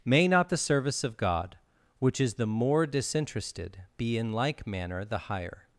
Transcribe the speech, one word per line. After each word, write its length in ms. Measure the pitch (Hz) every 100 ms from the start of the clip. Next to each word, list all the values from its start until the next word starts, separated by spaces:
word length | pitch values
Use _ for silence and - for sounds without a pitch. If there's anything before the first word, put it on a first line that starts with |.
May 240 | 123 139 180
not 220 | 185 175
the 80 | 170
service 480 | - 143 135 -
of 140 | 127 110
God, 400 | 98 85 87 - _ _ _ _
which 240 | 131 123
is 120 | 131
the 120 | 101 110
more 400 | 110 123 151 156
disinterested, 960 | 139 - 156 147 - - - 87 95 92 -
be 180 | 117 113
in 160 | 113
like 340 | 110 139 147 -
manner 380 | 95 90 90
the 140 | 104 107
higher? 460 | - 98 87 - _